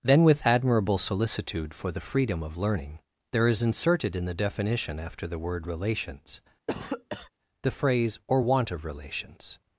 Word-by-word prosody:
Then 135 Hz, +6 st, +7 dB
with 150 Hz, -4 st, +6 dB
admirable 120 Hz, -5 st, +4 dB
solicitude 95 Hz, -5 st, +1 dB
for -, -, -5 dB
the -, -, -7 dB
freedom 130 Hz, -11 st, -1 dB
of 80 Hz, +1 st, -9 dB
learning 85 Hz, -6 st, -3 dB, 0.3 s
there 115 Hz, 0 st, +3 dB
is 120 Hz, -1 st, +4 dB
inserted 115 Hz, -, +4 dB
in 90 Hz, -1 st, -3 dB
the 90 Hz, -, -4 dB
definition 100 Hz, -3 st, -2 dB
after 85 Hz, +1 st, -9 dB
the 85 Hz, 0 st, -7 dB
word 85 Hz, +1 st, -5 dB
'relations' 100 Hz, +6 st, -4 dB, 1.2 s
the 135 Hz, -, 0 dB
phrase 120 Hz, -6 st, +1 dB
'or 130 Hz, 0 st, +3 dB
want 125 Hz, -2 st, +2 dB
of 85 Hz, -2 st, -7 dB
relations.' 75 Hz, -3 st, -7 dB
105 Hz, 155 wpm, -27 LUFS, 85-120 Hz, 1.2 s, Then